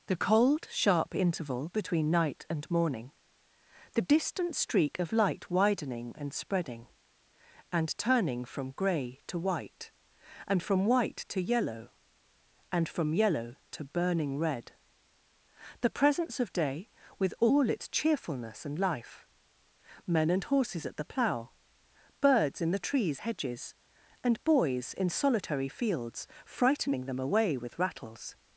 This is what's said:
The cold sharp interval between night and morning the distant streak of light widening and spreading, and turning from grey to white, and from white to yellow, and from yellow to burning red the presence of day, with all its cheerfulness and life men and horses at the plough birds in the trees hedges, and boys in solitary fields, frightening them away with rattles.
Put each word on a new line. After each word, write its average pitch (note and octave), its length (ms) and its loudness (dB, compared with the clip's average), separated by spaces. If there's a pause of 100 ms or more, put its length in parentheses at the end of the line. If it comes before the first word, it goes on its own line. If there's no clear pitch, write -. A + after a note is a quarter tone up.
The F#3 80 2
cold A#3+ 560 4
sharp - 420 2
interval D#3 560 0
between E3 400 -2
night E3 400 0
and D3 220 -6
morning D3 400 -2 (840)
the - 80 2
distant D#4+ 540 0
streak - 440 0
of F3 140 -2
light G#3+ 380 0
widening D3 680 0
and C#3+ 160 -6
spreading, B2+ 540 -6 (880)
and D#3+ 240 0
turning E3+ 480 0
from C3 260 -6
grey C#3+ 560 -2
to F3+ 100 -6
white, E3 540 -6 (560)
and F#3+ 160 0
from F#3+ 220 2
white A#3 420 0
to - 140 -4
yellow, E3+ 480 -2 (840)
and E3+ 160 2
from D#3 260 0
yellow D3+ 440 0 (140)
to - 120 -10
burning D#3+ 560 -2
red D3+ 320 -4 (1080)
the B3 100 2
presence D4 480 2
of A#3+ 120 -2
day, D3+ 380 -2 (300)
with F#3+ 200 0
all C4 300 4
its - 180 -4
cheerfulness C3 760 -2
and C#3+ 140 -4
life E3 480 -4 (800)
men D#3+ 240 4
and F#3 140 2
horses C4+ 380 0
at - 140 -8
the G3 80 -6
plough D3 460 -2 (680)
birds A3+ 380 4
in E3+ 120 0
the G3 140 -2
trees G3 360 0
hedges, C#3 540 -6 (480)
and A#3+ 220 0
boys D#3 480 2
in - 160 0
solitary E3+ 640 0
fields, C#3+ 580 -4 (160)
frightening B3 640 0
them B2+ 120 -2
away E3 380 2
with A#2+ 220 -8
rattles. - 580 -6 (220)